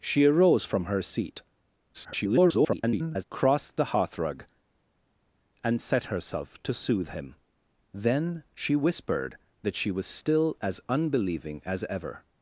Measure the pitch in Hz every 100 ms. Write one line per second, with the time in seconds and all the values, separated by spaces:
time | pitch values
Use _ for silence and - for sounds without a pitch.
0 | - 143 143 156 185 123 - 101 87 101
1 | - - 92 - _ _ _ _ _ -
2 | - - 101 123 180 110 147 - 117 110
3 | 160 151 - - 135 143 - - 139 113
4 | 90 - 80 67 - _ _ _ _ _
5 | _ _ _ _ _ _ 117 117 - 131
6 | - 95 - 80 71 - - 123 - 104
7 | 87 82 69 - _ _ _ _ _ 101
8 | 113 135 170 165 _ - - 147 147 175
9 | - 78 65 - _ _ 104 - 104 92
10 | 95 - - 156 160 - 98 92 - 135
11 | 160 131 95 82 78 76 - 95 101 95
12 | 78 - _ _